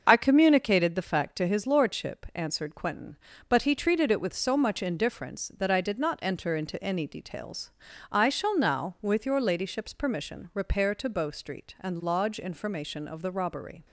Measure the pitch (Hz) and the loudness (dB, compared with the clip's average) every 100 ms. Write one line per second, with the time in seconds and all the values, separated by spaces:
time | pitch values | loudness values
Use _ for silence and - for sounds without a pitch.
0 | - 226 - 285 320 285 - 190 170 170 | 8 6 8 8 8 6 6 4 4 0
1 | - 156 - - 180 208 247 285 233 - | 0 -2 -2 -2 0 0 2 2 2 0
2 | 135 139 - - 160 - 151 - 175 - | -8 -8 -12 -6 -6 -6 -8 -6 -6 -6
3 | - - - - - 240 285 285 330 339 | -12 -16 -20 -20 2 2 4 0 2 2
4 | 285 208 185 - - 277 247 196 180 165 | 2 2 0 -4 0 2 2 0 -4 0
5 | 233 - 131 - - - 190 185 185 202 | -2 -2 -12 -10 -12 -4 0 2 0 -2
6 | 311 311 190 180 175 156 156 - 196 185 | -2 -2 -4 -4 -2 -2 -4 -6 -4 -4
7 | 151 - - - - - - _ - - | -4 -8 -12 -12 -10 -12 -14 _ -20 -20
8 | - 208 233 - 415 392 190 135 156 - | -4 2 2 2 0 2 2 0 -4 -6
9 | 208 214 269 277 233 175 190 - - - | -2 0 0 0 0 0 -4 -6 -10 -4
10 | 285 175 - - - 202 190 202 196 208 | -2 -2 -6 -12 -8 -6 -2 0 0 0
11 | 262 196 151 - - 131 - - 185 170 | -4 -2 -4 -6 -12 -14 -14 -10 -6 -4
12 | 170 175 214 214 185 165 214 175 147 151 | -2 0 0 -2 -8 -6 -6 -6 -6 -8
13 | 151 160 185 185 180 143 - - - | -8 -6 -6 -4 -4 -6 -12 -14 -20